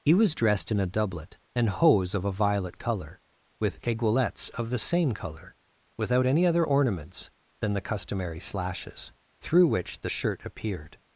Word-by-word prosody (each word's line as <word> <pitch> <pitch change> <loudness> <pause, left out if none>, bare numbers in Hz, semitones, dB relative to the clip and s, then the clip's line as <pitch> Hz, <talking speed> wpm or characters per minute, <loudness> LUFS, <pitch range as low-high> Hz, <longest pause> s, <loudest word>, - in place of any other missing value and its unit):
He 155 +3 +6
was 205 -4 +5
dressed 105 - +2
in 105 - +2
a 95 - +1
doublet 90 -4 -4 0.2
and 120 -3 +2
hose 100 - +4
of 100 -1 -2
a 100 - +1
violet 100 -2 -1
color, - - -4 0.4
with - - -2
aiguillettes 120 +1 +2
of 115 0 -5
the 125 - 0
same 160 +6 +3
color, 80 -7 -9 0.4
without 125 +1 +1
any 155 +8 +4
other 170 0 +3
ornaments 115 - +1 0.3
than 105 -1 -1
the 100 - -1
customary 95 -6 -4
slashes, 90 0 -3 0.3
through 175 +1 +5
which 90 - -2
the - - -3
shirt - - -1
appeared. 90 -8 -7
105 Hz, 165 wpm, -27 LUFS, 95-130 Hz, 0.4 s, He